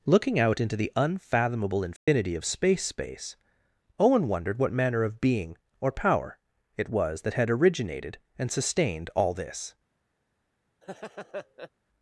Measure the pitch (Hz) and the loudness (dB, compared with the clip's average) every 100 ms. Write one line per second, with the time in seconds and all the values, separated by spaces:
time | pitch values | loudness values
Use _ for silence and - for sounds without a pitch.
0 | - 196 - 190 117 107 113 107 107 - | 4 4 4 2 4 4 0 0 -2 0
1 | 147 190 _ 117 120 117 101 98 90 - | 0 -2 _ 0 2 0 0 0 -2 -2
2 | - 139 92 82 - - 185 190 - - | 2 2 0 -4 -6 0 2 2 -2 -8
3 | 64 65 - - _ _ _ _ _ - | -10 -10 -14 -16 _ _ _ _ _ 2
4 | 214 269 131 90 87 113 131 123 127 117 | 4 6 2 0 -2 0 0 2 0 0
5 | 110 110 131 117 82 82 _ _ 131 - | -2 0 0 2 -4 -12 _ _ -4 0
6 | 202 117 - - _ _ _ - 104 107 | 0 0 -2 -14 _ _ _ -6 -2 0
7 | 80 80 107 - 117 120 180 175 101 67 | 0 -2 -4 -2 0 4 4 2 -6 -6
8 | - - _ - 127 - - - 135 80 | -10 -14 _ -8 -6 -4 -2 0 -2 -2
9 | 87 - 95 90 78 - - _ _ _ | -4 0 0 -2 -10 -12 -16 _ _ _
10 | _ _ _ _ _ _ _ _ - 185 | _ _ _ _ _ _ _ _ -18 -16
11 | 214 - - 202 - - 123 _ _ _ | -16 -16 -14 -14 -14 -20 -20 _ _ _